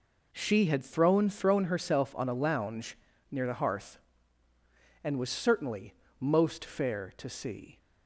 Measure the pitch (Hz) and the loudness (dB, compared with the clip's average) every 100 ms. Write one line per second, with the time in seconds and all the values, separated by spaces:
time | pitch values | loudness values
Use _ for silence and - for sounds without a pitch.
0 | _ _ _ - - 208 185 139 - - | _ _ _ -10 2 2 4 0 -2 4
1 | 165 196 208 - 190 202 180 175 - 143 | 4 6 2 2 2 2 2 -2 0 0
2 | 139 - 127 123 147 143 104 113 117 - | 0 -2 -4 0 0 0 -4 -6 -10 -14
3 | _ _ _ 139 127 117 139 98 - - | _ _ _ -4 -4 -2 -2 -2 -8 -20
4 | _ _ _ _ _ _ _ _ _ _ | _ _ _ _ _ _ _ _ _ _
5 | 151 139 127 - 240 233 143 104 104 _ | -6 -4 -4 0 2 2 0 -6 -10 _
6 | _ _ 135 156 165 - - - 131 104 | _ _ 2 4 4 0 -14 -2 -2 -2
7 | 92 - 123 - 127 104 - - _ _ | -8 -12 -12 -10 -10 -10 -14 -20 _ _